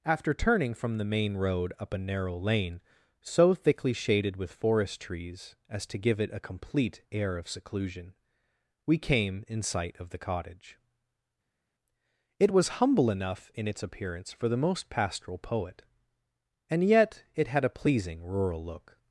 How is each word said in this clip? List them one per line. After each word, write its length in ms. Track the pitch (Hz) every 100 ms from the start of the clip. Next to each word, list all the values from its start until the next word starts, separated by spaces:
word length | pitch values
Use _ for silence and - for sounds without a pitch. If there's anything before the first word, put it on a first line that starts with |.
After 300 | 160 160 -
turning 400 | 143 226 226 127
from 240 | 117 120 110
the 80 |
main 300 | 104 107 107
road 380 | 98 95 90 90 -
up 160 | 104
a 40 | 98
narrow 380 | 95 98 92
lane, 460 | 87 98 110 90 87 _ _ _ _
so 320 | - - 175
thickly 400 | 185 - - 135
shaded 420 | 117 - 104 101
with 160 | 98 90
forest 480 | - 110 110 98 -
trees 560 | - 85 87 90 - _ _
as 160 | 104
to 140 | - 107
give 200 | 117 107
it 140 | 104
a 60 | 107
complete 640 | - 92 - 147 110 - _
air 260 | 104 101 87
of 100 | 87
seclusion, 680 | 104 - 101 95 90 90 _ _ _ _ _ _ _ -
we 100 | 160
came 480 | - 123 101 95 110
in 140 | 110
sight 380 | 104 92 85 -
of 100 | 87
the 80 | 92
cottage. 600 | - 87 85 90 - - _ _ _ _ _ _ _ _ _ _ _ _ _ _ _ _
It 140 | 202
was 260 | 190 175 -
humble 320 | 262 247 117
enough 420 | 95 95 92 -
in 120 | - 107
its 160 | 104
appearance 480 | 98 - 95 87 -
for 200 | - 117
the 80 | 120
most 320 | 160 180 -
pastoral 480 | - 101 - - 90
poet; 480 | - 117 90 - _ _ _ _ _ _ _ _ _
and 160 | 165
yet 400 | 190 220 214 - _
it 120 | - 143
had 180 | 139
a 60 | 127
pleasing 520 | - 151 127 90 82
rural 400 | 87 98 95 82
look. 380 | 82 82 - _ _